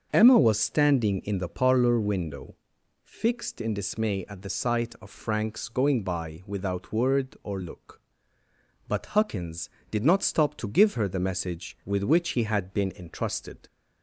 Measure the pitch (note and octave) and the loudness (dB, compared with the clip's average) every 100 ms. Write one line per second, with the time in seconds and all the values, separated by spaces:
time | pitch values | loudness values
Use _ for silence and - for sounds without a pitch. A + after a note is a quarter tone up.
0 | _ D#3 A#3 A#3+ A#2+ G#2+ - - D3 C3+ | _ 6 8 8 6 2 -2 2 4 4
1 | A2 F#2+ G#2+ G2 F2+ - B2+ C3 A#2+ A#2+ | 2 0 -2 -2 -4 0 2 4 4 2
2 | G#2 G2 E2 C#2+ D#2 - _ _ _ _ | 2 0 -2 -6 -12 -18 _ _ _ _
3 | _ - A3+ A#3+ - - A2+ G2+ - - | _ -2 -2 -2 -10 -6 -4 -2 -4 -4
4 | A2 G2 - G2 G2 - B2 A#2+ A#2 - | -2 -2 -4 -10 -8 -4 -2 -2 -2 -8
5 | G2+ - - G#2+ A2 - - - C#3+ B2+ | -18 -10 -2 0 -2 -6 -6 0 2 0
6 | F#2+ E2+ E2 D#2+ F#2+ G2 F#2+ F2+ - G#2+ | -2 -4 -4 -10 -6 -4 -2 -4 -4 -2
7 | B2+ C#3 C3 - G#2+ G2 F2 - - - | 2 0 -2 -10 -6 -4 -6 -10 -18 -20
8 | _ _ _ _ _ _ _ _ - G#2 | _ _ _ _ _ _ _ _ -4 -4
9 | - G#3+ G#3+ F#2+ E2+ E2 - _ _ G#2+ | 0 0 0 -4 -6 -8 -14 _ _ 0
10 | B2 F#3+ - - D3+ - G2+ B2 G#3 A#2+ | 2 2 0 0 0 0 -4 2 2 2
11 | G2+ F#2 F#2 F#2 F#2 E2+ - - - G2+ | -2 0 -2 -2 -6 -6 -10 -14 -4 -2
12 | G2+ E3+ - A#2+ G#2 G#2+ F#2+ G#2 G2 - | 2 0 2 -2 0 0 0 -2 -2 -4
13 | F2 - A2 - - C#2 - _ _ _ | -12 -6 -4 -4 -10 -16 -20 _ _ _